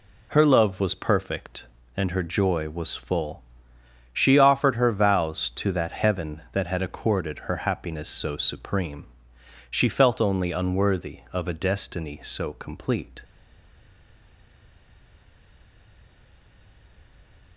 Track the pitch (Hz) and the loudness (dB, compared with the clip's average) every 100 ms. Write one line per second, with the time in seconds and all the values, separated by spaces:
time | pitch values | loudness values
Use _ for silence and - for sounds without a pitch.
0 | - - - 151 151 127 107 92 95 - | -20 -20 0 4 6 6 4 2 -2 0
1 | - 98 - 76 - - - - _ - | 2 2 2 -8 -8 -16 -18 -20 _ -4
2 | 95 90 85 - 95 82 78 80 80 - | -2 -2 -2 0 2 0 -2 -4 -6 -6
3 | - 87 76 - - - _ - - - | -4 -2 -2 -10 -20 -20 _ -20 -20 -20
4 | - - - 139 139 135 139 113 123 101 | -12 -2 4 6 6 6 2 2 0 4
5 | 101 98 82 80 - - 104 87 82 - | 4 4 0 -4 -6 -2 -2 0 -4 0
6 | 107 92 80 76 - 98 87 90 90 - | 0 0 -6 -8 -4 -4 -2 -2 -4 -2
7 | 113 98 80 76 - 85 101 92 85 80 | 0 0 -2 -8 -6 -4 -2 -4 -6 -8
8 | 76 - 78 73 - - - 98 82 73 | -4 -2 -2 -4 -4 -6 -4 -2 -2 -8
9 | - - - - - - - - 120 - | -16 -20 -20 -20 -20 -20 -10 -2 -2 4
10 | 127 113 104 95 90 80 92 92 101 92 | 2 4 0 2 0 -2 0 2 2 0
11 | 76 - - 90 87 80 92 101 - 87 | -4 -14 -8 -6 -4 -2 -2 0 -4 -6
12 | 78 73 - - 80 - - 73 - 113 | -8 -8 -6 -4 -4 -6 -12 -8 -2 -2
13 | - - - - - - - - - - | -4 -18 -20 -20 -20 -20 -20 -20 -20 -20
14 | - - - - - - - - _ - | -20 -20 -20 -20 -20 -20 -20 -20 _ -20
15 | - - - - _ - - - - - | -20 -20 -20 -20 _ -20 -20 -20 -20 -20
16 | - _ - - _ - - - - - | -20 _ -20 -20 _ -20 -20 -20 -20 -20
17 | - - - - - | -20 -20 -20 -20 -20